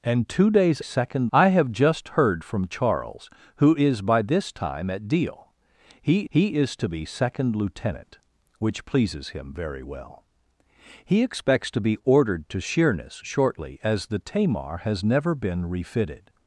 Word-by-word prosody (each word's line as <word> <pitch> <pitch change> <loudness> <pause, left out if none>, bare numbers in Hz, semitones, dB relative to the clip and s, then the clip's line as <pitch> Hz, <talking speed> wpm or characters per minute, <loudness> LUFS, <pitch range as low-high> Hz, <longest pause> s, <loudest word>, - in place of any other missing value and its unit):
And 120 -1 +1
two 190 +3 +4
days 185 -9 +4
second, 125 -2 -2
"I 185 +3 +8
have 165 -10 +3
just 145 +8 +2
heard 85 -7 +2
from 95 -4 -4
Charles, - - -3 0.3
who 150 +3 +6
is 140 -7 +2
by 115 +3 +3
this 175 - -1
time 90 +1 -6
at 100 +3 -7
Deal. 155 +3 -2 0.5
He 180 +8 +1
he 160 +4 +2
is 140 -3 0
to - - -3
be 80 -2 -7
second 125 - -2
lieutenant, 105 -3 -6 0.4
which 110 0 -3
pleases 95 - -1
him 70 0 -12
very 70 -5 -8
well. - - -14 0.8
He 200 +6 +3
expects 135 - 0
to - - -1
be 110 0 0
ordered 105 - +3
to 95 - -5
Sheerness 165 - 0
shortly 65 +1 -2
as 110 -6 -1
the 105 - -4
Tamar 130 - -2
has 100 +1 -3
never 145 +11 +2
been 90 - -4
refitted." 90 0 -5
115 Hz, 160 wpm, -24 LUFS, 95-150 Hz, 0.8 s, I